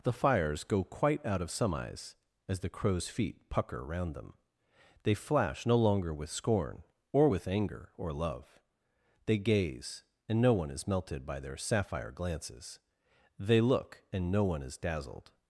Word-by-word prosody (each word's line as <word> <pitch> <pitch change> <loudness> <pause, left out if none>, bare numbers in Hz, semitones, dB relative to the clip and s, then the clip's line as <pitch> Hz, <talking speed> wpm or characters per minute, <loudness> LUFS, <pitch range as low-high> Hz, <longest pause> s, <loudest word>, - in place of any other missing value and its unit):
The 125 - +2
fires 115 - +3
go 100 -3 +1
quite 150 +10 +1
out 95 -5 0
of 90 - -5
some - - +1
eyes, - - -7 0.3
as 95 -1 -2
the - - -5
crow's 95 -5 0
feet - - -4
pucker 60 - -2
round 85 +1 -4
them; - - -14 0.7
they 105 - +4
flash 130 +3 0
no 120 0 +7
longer 100 -8 +3
with 75 0 -8
scorn, - - 0 0.3
or 145 +3 +8
with 140 - +2
anger, 100 0 -2
or 85 -4 -5
love; 75 -3 -6 0.7
they 110 -1 +4
gaze, 100 - 0 0.2
and 110 +1 +3
no 125 0 +8
one 85 -10 +1
is 70 - -7
melted 95 -8 -2
by 70 0 -6
their 65 0 -10
sapphire - - -1
glances; 90 -3 -7 0.6
they 115 +3 +6
look, 120 +4 +2
and 90 -3 -2
no 105 +2 +4
one 85 -7 -1
is 65 - -9
dazzled. - - -6
95 Hz, 170 wpm, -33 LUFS, 80-110 Hz, 0.7 s, or